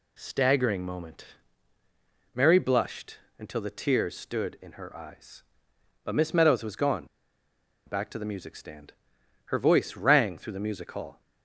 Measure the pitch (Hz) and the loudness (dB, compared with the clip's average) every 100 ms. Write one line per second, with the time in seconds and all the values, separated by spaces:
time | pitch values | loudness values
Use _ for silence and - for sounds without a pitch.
0 | _ - - - 127 139 123 95 90 92 | _ -18 -8 0 2 4 2 0 -4 -6
1 | 82 82 - - _ _ _ _ _ _ | -10 -14 -20 -20 _ _ _ _ _ _
2 | _ _ _ 120 143 180 131 127 - - | _ _ _ 2 6 6 6 2 2 -8
3 | - - _ - 107 117 101 - - 127 | -16 -20 _ -14 -6 -4 -6 -4 0 2
4 | 92 - - 117 98 80 87 - 90 82 | 0 -6 -6 -4 -4 -6 -18 -14 -12 -12
5 | 78 80 - - _ _ _ _ _ _ | -14 -16 -20 -20 _ _ _ _ _ _
6 | - 110 156 170 160 123 110 95 143 98 | -2 0 2 4 4 4 -2 -2 0 0
7 | 71 _ _ _ _ _ _ _ _ 101 | -6 _ _ _ _ _ _ _ _ -6
8 | 104 117 104 98 82 - - 76 71 _ | -4 -6 -6 -6 -10 -14 -14 -14 -18 _
9 | _ _ _ _ - 123 127 170 - 104 | _ _ _ _ -6 2 4 4 2 -2
10 | 107 147 107 82 - 98 107 101 85 101 | 4 4 4 -6 -8 -6 -4 -6 -8 -8
11 | 78 - _ _ | -10 -14 _ _